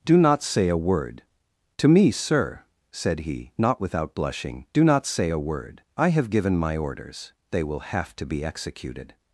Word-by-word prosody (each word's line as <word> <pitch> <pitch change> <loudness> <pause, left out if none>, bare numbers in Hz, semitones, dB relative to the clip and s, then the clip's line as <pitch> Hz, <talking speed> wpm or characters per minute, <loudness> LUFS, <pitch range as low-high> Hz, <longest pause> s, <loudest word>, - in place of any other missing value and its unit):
"Do 165 +1 +7
not 150 -4 +6
say 100 -6 +1
a 85 -1 +1
word 80 -7 -2 0.5
to - - +4
me, 180 +4 +8
sir," - - -1 0.3
said 80 -1 -3
he, 65 -6 -9
not - - +1
without - - -4
blushing, 65 +2 -6
do 150 - +5
not 140 -4 +5
say 85 - -1
a 80 - -2
word; 75 -2 -7
I 160 +4 +3
have 155 -9 +1
given 100 -4 +1
my 80 -1 -1
orders, 75 -4 -8 0.2
they 85 - -1
will 75 -1 -6
have - - -6
to - - -8
be 75 -2 -5
executed." 80 - -10
85 Hz, 185 wpm, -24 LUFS, -, 0.5 s, me